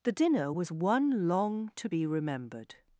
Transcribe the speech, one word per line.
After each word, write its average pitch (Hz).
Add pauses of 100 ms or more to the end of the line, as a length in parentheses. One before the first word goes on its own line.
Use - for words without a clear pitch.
The 240
dinner 220
was 170
one 208
long 208
to -
be 165
remembered. 135 (240)